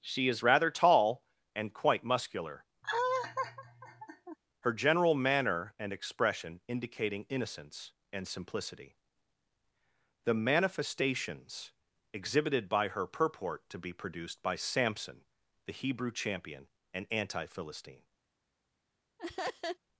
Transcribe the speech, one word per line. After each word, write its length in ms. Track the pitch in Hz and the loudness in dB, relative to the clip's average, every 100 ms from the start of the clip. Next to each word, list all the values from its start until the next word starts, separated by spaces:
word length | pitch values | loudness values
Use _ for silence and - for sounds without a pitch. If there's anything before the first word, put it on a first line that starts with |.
She 240 | - - 131 | -6 0 2
is 160 | 113 | 4
rather 280 | 120 139 160 | 8 8 6
tall 520 | - 180 151 107 123 _ _ _ | 6 8 10 6 0 _ _ _
and 200 | 107 107 | -6 -6
quite 280 | - 151 113 | 2 2 2
muscular, 640 | 117 123 - 98 80 69 _ _ - 466 508 508 480 523 494 - 523 - 523 - 427 - - 320 _ _ | 2 0 0 -6 -6 -10 _ _ -4 0 0 0 -2 -6 -6 -8 -20 -20 -20 -18 -18 -18 -18 -18 _ _
her 120 | 123 | -2
general 400 | 110 139 165 175 | 2 4 6 6
manner 640 | 143 131 139 120 85 104 - | 4 4 4 2 0 -4 -8
and 140 | 104 | -6
expression 680 | 98 - - 110 95 82 85 - | -6 -10 0 2 2 -8 -12 -6
indicating 600 | 123 120 - 110 101 104 | -6 -6 -2 -2 -2 -4
innocence 640 | 135 107 - 73 - - _ _ | -4 -4 -6 -14 -16 -16 _ _
and 160 | 101 92 | -10 -8
simplicity. 680 | - 87 107 - - 67 _ _ _ _ _ _ _ _ _ _ _ _ _ | -8 -6 -6 -6 -12 -18 _ _ _ _ _ _ _ _ _ _ _ _ _
The 80 | - | -2
"manifestations" 1400 | 110 113 151 185 - 147 - 135 127 - 71 64 - - _ _ _ _ | 0 2 2 2 -2 -6 -2 -2 -2 -6 -10 -12 -14 -14 _ _ _ _
exhibited 540 | 101 90 131 151 135 95 | -10 0 0 2 -2 2
by 200 | 104 104 | 0 2
her 160 | 104 | -2
purport 640 | 90 - 160 - 90 76 _ | -6 0 -2 0 -6 -6 _
to 80 | 90 | -10
be 160 | 87 | -10
produced 480 | - 95 82 82 - | -8 -10 -8 -10 -4
by 140 | 92 | -4
Samson, 680 | 90 - 135 120 104 - 65 _ _ _ _ - | -2 -2 0 0 0 -10 -14 _ _ _ _ -14
the 60 | |
Hebrew 380 | 101 131 117 123 | -6 -4 -2 -4
champion 560 | 117 107 92 85 71 69 _ _ | -4 -4 -4 -8 -14 -16 _ _
and 140 | 92 101 | -10 -2
anti 360 | 110 101 92 78 | -2 -2 -4 -6
philistine. 600 | - 78 73 69 67 _ _ _ _ _ _ _ _ _ _ _ _ 349 - 370 - 330 349 _ | -8 -10 -10 -14 -20 _ _ _ _ _ _ _ _ _ _ _ _ -8 -4 -4 -4 -6 -8 _